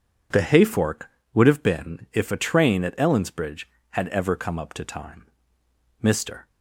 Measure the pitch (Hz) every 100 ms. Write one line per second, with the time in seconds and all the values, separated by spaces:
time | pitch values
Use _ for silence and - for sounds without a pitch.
0 | _ _ _ 104 90 151 214 - 78 -
1 | - _ _ 110 127 147 104 82 82 82
2 | - 110 95 101 - 165 151 95 90 -
3 | 160 127 90 - 76 78 - _ _ -
4 | 92 98 92 87 - 82 76 - - -
5 | 80 73 _ _ _ _ _ _ _ _
6 | 110 104 - - _ _